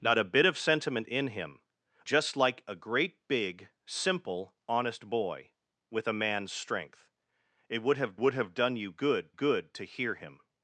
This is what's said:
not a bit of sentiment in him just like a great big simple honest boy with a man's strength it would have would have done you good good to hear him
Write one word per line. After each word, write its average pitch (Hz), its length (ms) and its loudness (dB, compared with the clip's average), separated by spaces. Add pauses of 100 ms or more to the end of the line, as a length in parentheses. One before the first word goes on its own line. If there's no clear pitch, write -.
not 113 140 6
a 110 60 4
bit 131 240 6
of 180 100 2
sentiment 143 500 0
in 135 200 -2
him 85 340 -8 (440)
just 147 320 2
like 127 280 2
a 104 100 -8
great 127 520 -2
big 98 400 -2 (180)
simple 95 680 -4 (100)
honest 117 440 -2
boy 90 420 -4 (380)
with 113 180 -2
a 110 60 0
man's 104 400 -2
strength - 560 -8 (580)
it 113 140 -4
would 135 160 2
have 113 200 -4
would 123 160 2
have 110 180 -2
done 123 240 0
you 101 160 -6
good 123 420 -2
good 120 440 0
to 98 100 -10
hear 117 300 -6
him 73 260 -18 (220)